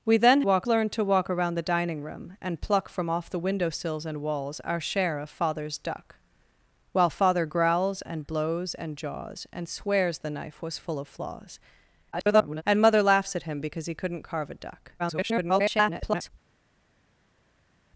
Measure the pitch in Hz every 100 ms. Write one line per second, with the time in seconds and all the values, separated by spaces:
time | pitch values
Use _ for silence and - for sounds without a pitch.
0 | - 226 233 285 226 190 240 226 220 -
1 | 196 190 180 180 175 170 160 170 175 156
2 | 147 - 170 185 185 170 - 196 - -
3 | 170 170 - 175 180 196 170 - 170 156
4 | 156 151 147 151 139 147 - 170 - 196
5 | 185 147 151 - 165 151 151 - - -
6 | _ - _ _ _ _ _ _ _ 185
7 | 175 - 190 180 160 170 165 175 190 190
8 | - 160 143 156 156 170 180 - 160 147
9 | 147 139 62 - - - 170 - 202 202
10 | 180 160 151 147 143 - 165 - - 151
11 | 143 - 147 - 185 - _ _ _ _
12 | _ 175 208 208 151 151 196 208 220 214
13 | 196 196 190 175 160 147 147 165 156 160
14 | 180 170 - 165 151 - - - - -
15 | 170 156 196 226 170 190 202 214 208 -
16 | - 180 - - _ _ _ _ _ _
17 | _ _ _ _ _ _ _ _ _